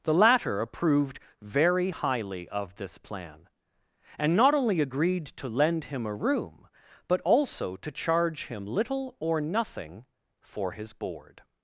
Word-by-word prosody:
The 155 - +2
latter 220 - +6
approved 145 +3 +1 0.2
very 175 - +2
highly 100 - -3
of 100 -2 -5
this 100 -2 -10
plan, 85 -5 -12 0.7
and 150 +3 +2
not 270 +7 +7
only 230 - +2
agreed 155 +5 0
to 130 -2 -9
lend 150 +6 +2
him 130 -5 -5
a 105 - -3
room 280 - -2 0.4
but 180 - +3
also 245 - +2
to 150 +11 -9
charge 165 +1 0
him 105 -5 -8
little 260 - -2
or 160 -1 0
nothing 150 - -4 0.3
for 95 -3 -5
his 110 +1 -10
board. 85 -8 -10
145 Hz, 145 wpm, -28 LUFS, -, 0.7 s, not